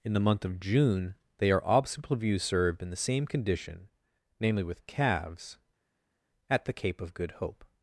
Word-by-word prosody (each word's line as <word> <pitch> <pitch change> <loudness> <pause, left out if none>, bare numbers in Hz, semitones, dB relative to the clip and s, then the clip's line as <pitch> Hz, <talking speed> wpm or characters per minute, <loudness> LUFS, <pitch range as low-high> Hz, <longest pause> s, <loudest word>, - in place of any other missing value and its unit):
In 110 - -3
the 100 - +3
month 105 0 +3
of 90 -1 -5
June 95 -3 +2 0.2
they 100 -2 +4
are 95 - +4
obstacle 140 +2 +2
view 110 -5 0
served 90 -1 +1
in 90 - -8
the 90 - -8
same 130 +9 0
condition, 95 - -3 0.5
namely 110 -3 +2
with 85 -1 -9
calves, 85 - -1 0.9
at - - +2
the - - -3
Cape 90 - -4
of 90 -1 -9
Good 85 -3 -5
Hope. - - -8
95 Hz, 175 wpm, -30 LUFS, 90-110 Hz, 0.9 s, they